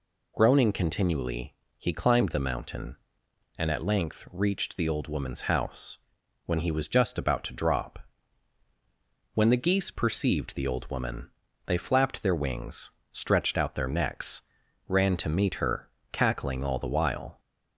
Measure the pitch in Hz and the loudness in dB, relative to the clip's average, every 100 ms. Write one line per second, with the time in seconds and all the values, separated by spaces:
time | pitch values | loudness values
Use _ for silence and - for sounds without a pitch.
0 | _ _ _ - 113 143 117 - 85 - | _ _ _ 4 6 6 4 2 0 2
1 | 92 78 62 58 60 _ _ _ - 85 | 0 0 -2 -4 -8 _ _ _ -4 0
2 | 123 120 107 73 65 60 57 58 55 - | 2 4 2 0 -2 -2 -6 -8 -8 -12
3 | _ _ _ _ _ - 80 71 92 104 | _ _ _ _ _ -4 -2 0 0 0
4 | 82 - - 90 101 98 - - 80 76 | 0 -6 -12 0 0 0 -4 -2 0 0
5 | 73 73 65 60 - 80 57 - - - | -2 -4 -2 -4 0 0 0 -6 -8 -8
6 | _ _ _ _ - 82 82 78 78 127 | _ _ _ _ -2 0 0 0 2 2
7 | 120 - 73 69 - - 82 65 - - | 2 0 0 -2 -4 -2 0 0 -2 -14
8 | - _ _ _ _ _ _ _ _ _ | -18 _ _ _ _ _ _ _ _ _
9 | _ _ _ - 110 123 170 196 - - | _ _ _ 2 4 4 2 0 0 -2
10 | 113 - 131 80 65 - 65 64 - 65 | 2 2 4 0 -2 -4 -2 -2 -4 -4
11 | 62 57 60 _ _ _ - 87 - 131 | -4 -6 -12 _ _ _ -2 -2 2 2
12 | 135 - 98 82 71 58 57 - - _ | 2 0 0 0 0 -4 -8 -10 -14 _
13 | _ - - 95 - - 76 - 65 80 | _ -8 2 2 2 0 -2 -2 -2 0
14 | - - - - _ _ _ _ - 95 | -2 -4 -4 -4 _ _ _ _ -2 2
15 | 98 92 78 82 98 - 64 57 - _ | 2 2 0 0 0 0 -2 -2 -8 _
16 | _ - 117 - 73 65 69 64 64 73 | _ 0 0 0 -4 -2 -2 -2 -2 0
17 | 80 55 - - _ _ _ | 0 -2 -8 -16 _ _ _